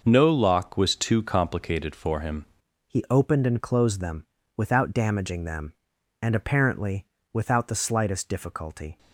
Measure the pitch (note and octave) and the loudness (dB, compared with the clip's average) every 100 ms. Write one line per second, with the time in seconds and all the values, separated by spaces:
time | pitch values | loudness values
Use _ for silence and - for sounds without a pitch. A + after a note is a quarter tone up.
0 | A#2 B2 D#3 D3+ G#2 F2+ - - F#2+ - | 6 6 6 4 4 2 0 0 0 0
1 | - A2+ A2 F#2+ E2 F2 - E2 D2+ - | 2 0 2 0 0 -4 -4 -4 -4 -6
2 | E2+ D#2 D#2 D#2 - _ _ _ _ B2 | -4 -4 -4 -8 -10 _ _ _ _ -6
3 | - C3 C#3 D3 B2+ A#2+ - A#2+ A#2+ G2 | 2 2 2 2 2 -2 0 2 2 0
4 | F2+ D#2+ - _ _ - G#2+ B2+ B2+ A2 | -6 -8 -12 _ _ -6 0 0 2 0
5 | A2 G#2 F#2 F2 E2 D#2+ D2+ _ _ _ | 0 -2 -4 -6 -6 -6 -10 _ _ _
6 | _ _ A#2 A2 - C#3+ C3+ - G#2 G2 | _ _ -2 -2 0 2 2 0 -4 -6
7 | - _ _ A2+ - A#2+ - G#2+ - A2+ | -10 _ _ -6 0 0 0 -6 -2 -2
8 | G#2+ F#2+ - F#2+ F2 - D#2+ - D2+ - | -2 -4 -6 -8 -8 -10 -12 -12 -14 -14
9 | _ | _